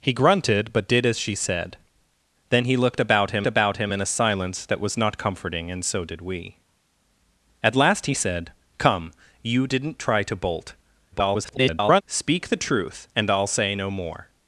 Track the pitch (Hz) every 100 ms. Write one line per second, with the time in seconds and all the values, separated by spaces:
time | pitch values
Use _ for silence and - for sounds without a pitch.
0 | - 123 143 196 - 104 110 113 101 120
1 | 123 113 - 101 - 87 85 - _ _
2 | _ _ _ _ _ 123 123 127 123 -
3 | 110 107 98 104 101 110 104 101 104 98
4 | 98 - 113 98 92 92 - 98 101 -
5 | 107 - 104 92 92 85 85 92 90 101
6 | 85 82 87 90 90 _ _ _ _ _
7 | _ _ _ _ _ _ 117 127 151 208
8 | - 139 98 87 85 - _ - 143 95
9 | 82 _ - _ 117 123 135 131 147 -
10 | - 107 101 101 92 80 - - _ _
11 | _ - 95 101 - - 127 - 104 190
12 | - - - 175 - 214 - 127 82 -
13 | - - 107 98 101 - 101 101 98 98
14 | 85 80 - _